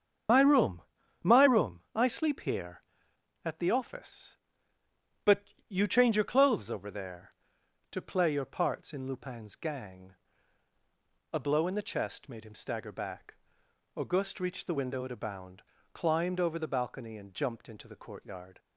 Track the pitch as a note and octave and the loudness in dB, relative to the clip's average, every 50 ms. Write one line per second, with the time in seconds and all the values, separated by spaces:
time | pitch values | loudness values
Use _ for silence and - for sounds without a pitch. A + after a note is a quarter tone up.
0 | _ _ _ _ _ - A3+ C4 C#4 C#4+ D4 B3+ D#3+ G#2+ F2 E2+ - _ _ _ | _ _ _ _ _ 4 6 6 8 8 6 6 4 2 0 -6 -14 _ _ _
1 | _ _ _ _ - E3+ A#3 B3+ C#4+ C#4 B3+ G#3 C3+ G2 E2+ E2+ _ _ _ G#3+ | _ _ _ _ 4 6 8 8 8 8 6 4 4 2 -4 -12 _ _ _ 2
2 | B3 B3+ - - D#4+ D#4 C#4+ - - - A#2+ G2 F2 F2+ F2+ - _ _ _ _ | 2 2 2 0 0 -2 -2 -2 -2 -2 -2 -2 -2 -6 -10 -14 _ _ _ _
3 | _ _ _ _ _ _ _ _ _ E3+ D#3+ _ F3 F3 A3 C4 A#3+ - - - | _ _ _ _ _ _ _ _ _ -8 -6 _ 0 2 2 0 -2 -4 -12 -12
4 | - - - - - - - _ _ _ _ _ _ _ _ _ _ _ _ _ | -12 -14 -18 -16 -18 -20 -20 _ _ _ _ _ _ _ _ _ _ _ _ _
5 | _ _ _ _ _ G#3 G3+ - _ - _ _ _ _ G3 F3+ G3+ G3+ - A#3+ | _ _ _ _ _ 4 4 4 _ -20 _ _ _ _ 0 0 0 4 4 4
6 | B3 A#3+ G3+ G#3+ G3+ - - B3+ C#4 C#4+ A#3 A#2 G2+ G#2+ A2+ G2 F#2 G2+ F#2 G2+ | 6 6 4 2 0 4 4 4 6 6 4 0 -2 -6 -6 -6 -6 -8 -6 -6
7 | F#2+ F#2 F2+ F2 F2 - _ _ _ _ _ _ _ _ _ _ _ _ - F#3 | -6 -6 -8 -10 -14 -20 _ _ _ _ _ _ _ _ _ _ _ _ -10 -8
8 | - - - F#3 F3 D#3+ D3 C#3+ C3+ _ - - F3 D3 A#2 - - - - C3+ | -8 -2 0 2 2 2 2 0 -4 _ -2 0 0 0 0 -4 -8 -10 -8 -6
9 | C3 C3 C3 - - C3+ B2 A#2 A2 G#2 - _ - D#3+ D3 C3+ A2 F#2+ F#2 F#2 | -6 -6 -6 -6 -8 -10 -10 -10 -10 -12 -14 _ -6 -6 -4 -6 -8 -10 -14 -16
10 | F#2 F#2 F#2+ _ _ _ _ _ _ _ _ _ _ _ _ _ _ _ _ _ | -18 -20 -20 _ _ _ _ _ _ _ _ _ _ _ _ _ _ _ _ _
11 | _ _ _ _ _ _ - D3+ A#2+ C#3+ C#3+ D3+ E3 F3+ F#3+ G#3 G3+ - - D3+ | _ _ _ _ _ _ -6 -2 0 2 2 2 2 0 -2 -4 -6 -4 -2 -2
12 | A2 G2+ - - - - B2 A2+ G#2+ G#2+ G#2+ - - - A#2+ A2 G#2 A2 G2 - | -2 -2 -4 -10 -12 -10 -12 -12 -12 -12 -14 -10 -6 -4 -4 -4 -6 -8 -6 -6
13 | G#2 G2 F#2 - _ - _ _ _ _ _ _ _ _ _ _ _ _ _ E3+ | -6 -6 -6 -10 _ -20 _ _ _ _ _ _ _ _ _ _ _ _ _ -8
14 | C3+ A2 F3 F#3 G3 - - - F3+ F3+ - - - - E3 C#3+ C3 B2+ C3 B2+ | -4 0 0 0 0 -2 -6 -6 -6 -6 -6 -6 -6 -4 -2 -2 -2 -2 -4 -6
15 | B2+ B2+ B2 G#2 - G#2+ G2+ F#2+ F#2 F#2 F#2 F2+ _ _ _ _ _ _ _ - | -6 -6 -8 -6 -6 -6 -6 -8 -12 -14 -16 -20 _ _ _ _ _ _ _ -2
16 | - E3 D#3 D#3+ E3+ F3+ F#3 F3 F3+ E3+ D#3 E3 D#3 C#3 C3+ B2+ B2 A#2+ - C#3 | 0 2 2 2 0 0 0 0 0 0 0 -2 -4 -2 -2 -2 -2 -2 -6 -10
17 | A#2+ A2+ A2 G#2+ G2+ G2+ F#2 - C#3+ B2+ A#2 A2+ - - A2 G#2 - A2 G#2+ - | -10 -8 -10 -10 -12 -12 -6 -4 -2 -2 -4 -6 -12 -16 -14 -14 -14 -14 -14 -14
18 | - - G#2 - _ A2 G2 F2+ F2+ F#2+ F#2 - _ _ _ | -12 -12 -12 -12 _ -10 -10 -10 -10 -12 -18 -20 _ _ _